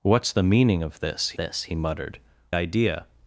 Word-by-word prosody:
"What's 110 +5 +3
the 100 - +3
meaning 100 0 +5
of 80 -2 -7
this - - -2
this?" 95 - -5
he 85 - -4
muttered. 80 -1 -5 0.3
"Idea?" 90 +6 0
95 Hz, 165 wpm, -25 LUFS, 85-110 Hz, 0.3 s, meaning